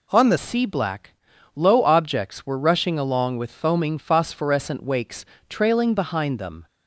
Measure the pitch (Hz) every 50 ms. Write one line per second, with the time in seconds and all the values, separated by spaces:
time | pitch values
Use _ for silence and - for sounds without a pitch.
0 | _ _ - 220 262 247 185 139 - - - 240 254 208 180 143 113 98 95 101
1 | - - _ _ _ _ _ _ _ _ _ 143 160 190 220 262 - 143 156 170
2 | 160 147 - 117 98 - - - - 135 135 131 139 160 175 170 - 180 165 151
3 | 139 135 131 127 123 127 127 117 120 120 - - - 160 170 170 160 151 156 151
4 | _ - 165 165 160 - - - 151 143 143 139 - - 131 - - 131 135 123
5 | 117 _ - - - _ - _ _ _ - - 214 220 226 233 233 233 220 196
6 | 170 - 170 160 151 143 135 104 98 87 80 82 82 _ _ _ _